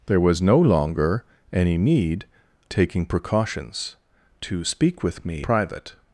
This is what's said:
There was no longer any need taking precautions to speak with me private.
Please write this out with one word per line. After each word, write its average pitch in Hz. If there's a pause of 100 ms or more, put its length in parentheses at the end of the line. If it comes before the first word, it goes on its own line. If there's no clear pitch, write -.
There 98
was 87
no 101
longer 82 (300)
any 87
need 92 (440)
taking 90
precautions 90 (460)
to 87
speak 175
with -
me 80
private. 107 (180)